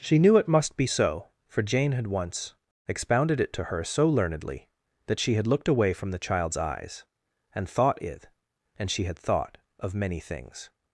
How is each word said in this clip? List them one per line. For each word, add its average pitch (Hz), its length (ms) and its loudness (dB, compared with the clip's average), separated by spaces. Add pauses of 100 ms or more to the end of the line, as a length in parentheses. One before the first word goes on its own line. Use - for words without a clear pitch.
She 156 140 4
knew 190 200 8
it 196 100 4
must 160 300 2
be 135 100 0
so, 85 420 0 (220)
for - 120 -2
Jane 131 300 0
had 123 160 -2
once 92 460 -6 (340)
Expounded 131 540 0
it - 100 0
to - 140 -6
her 82 180 -4
so 151 240 2
learnedly 82 640 -2 (380)
That 107 120 -2
she 123 140 0
had 107 120 0
looked 135 220 0
away 113 240 4
from 95 200 -6
the 90 60 -4
child's 85 380 -2
eyes 78 480 -6 (500)
And 98 140 -6
thought; - 340 0
it - 280 -10 (480)
and 98 120 -4
she - 140 -2
had 87 160 -6
thought - 380 -2 (200)
of 95 160 -6
many 95 280 -4
things. - 480 -12 (240)